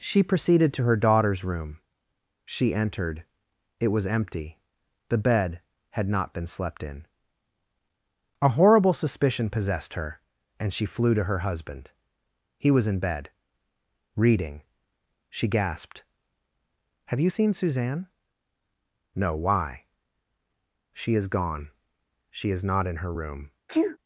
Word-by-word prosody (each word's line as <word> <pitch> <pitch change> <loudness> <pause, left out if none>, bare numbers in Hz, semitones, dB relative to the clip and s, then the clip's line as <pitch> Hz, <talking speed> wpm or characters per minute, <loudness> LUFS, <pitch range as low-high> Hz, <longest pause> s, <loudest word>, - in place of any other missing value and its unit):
She 200 -1 +4
proceeded 170 -5 +4
to 130 - -1
her 120 -1 +4
daughter's 110 -3 +4
room. 80 -4 -6 0.6
She - - 0
entered; 95 -6 -3 0.6
it 115 - +2
was 105 -1 0
empty; 90 -8 -4 0.5
the 120 - +2
bed 105 -7 +1 0.3
had 100 -2 -3
not 95 -3 -1
been 85 -2 -6
slept - - -5
in. 70 +1 -10 1.4
A 140 - +6
horrible 190 - +7
suspicion 135 -6 0
possessed 100 -7 -3
her - - -7 0.4
and 105 -3 -3
she 105 +1 -2
flew 120 0 +2
to 105 -3 +1
her 95 -1 -2
husband. 80 -8 -7 0.7
He 145 - +3
was 130 -5 +4
in 100 -3 0
bed, 85 -7 -4 0.9
reading. 95 -10 +2 0.7
She - - -2
gasped: - - -3 1.0
"Have 120 - -3
you 170 +4 +4
seen 210 +2 +2
Suzanne?" 155 0 -2 1.1
"No 90 -4 -1
why?" 85 -5 -1 1.1
"She 115 - -2
is 105 -2 +1
gone! 85 -6 -4 0.6
she 105 - -4
is 95 0 -3
not 95 -1 0
in 85 -2 -5
her 85 0 -6
room." 75 -3 -9
100 Hz, 125 wpm, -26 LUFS, 85-120 Hz, 1.4 s, horrible